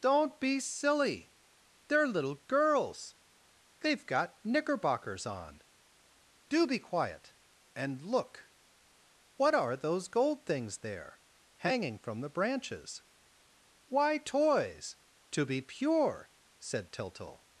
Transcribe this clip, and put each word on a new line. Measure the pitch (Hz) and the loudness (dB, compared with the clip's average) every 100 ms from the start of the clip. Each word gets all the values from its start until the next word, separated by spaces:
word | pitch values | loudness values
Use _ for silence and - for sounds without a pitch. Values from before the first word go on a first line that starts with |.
"Don't | 254 285 302 - | 6 6 4 0
be | 262 269 | 0 0
silly!... | - - 285 294 247 104 - _ _ _ _ _ - | -2 -2 2 2 2 -2 -10 _ _ _ _ _ 0
They're | 302 294 | 2 4
little | 185 139 | 2 -2
girls...." | 143 - 277 311 285 123 - - - _ _ _ _ _ _ | -4 0 2 4 4 0 -6 -14 -18 _ _ _ _ _ _
"They've | 302 285 | 0 0
got | - 131 - - | 0 0 0 -4
knickerbockers | 214 285 302 269 156 120 - 95 | 0 0 2 0 2 0 -4 -8
on...." | 117 98 80 73 - _ _ _ _ _ _ _ _ | -6 -8 -10 -16 -20 _ _ _ _ _ _ _ _
"Do | 311 330 | 0 2
be | 247 | 0
quiet!... | - 175 117 76 - _ _ _ _ | -2 -2 -2 -4 -18 _ _ _ _
And | 113 139 131 | -6 -6 -6
look!..." | 170 247 - - - _ _ _ _ _ _ _ _ - | -2 -2 -2 -14 -20 _ _ _ _ _ _ _ _ 0
"What | 277 | 2
are | 302 127 | 4 2
those | 131 156 180 180 | 0 -2 -2 0
gold | 233 285 294 | 2 2 0
things | - 143 113 - | -2 -4 -4 -8
there, | 110 95 65 - _ _ _ _ | -8 -10 -12 -18 _ _ _ _
hanging | 175 254 156 107 | -2 0 -2 -6
from | - 110 | -8 -6
the | 143 | -6
branches?" | 170 214 269 - 87 - - _ _ _ _ _ _ _ _ _ | -2 -2 -2 -6 -12 -12 -16 _ _ _ _ _ _ _ _ _
"Why, | 269 294 302 | 2 2 0
toys, | - 269 302 247 107 76 - - _ _ _ | 0 2 4 4 0 -6 -14 -16 _ _ _
to | - | -4
be | 135 131 | -2 -2
pure!" | 131 - 285 320 254 - - _ _ _ | -6 -4 0 2 2 -2 -14 _ _ _
said | - 123 90 | -6 -6 -6
Tyltyl. | - 98 - 87 60 _ _ | -8 -8 -8 -14 -14 _ _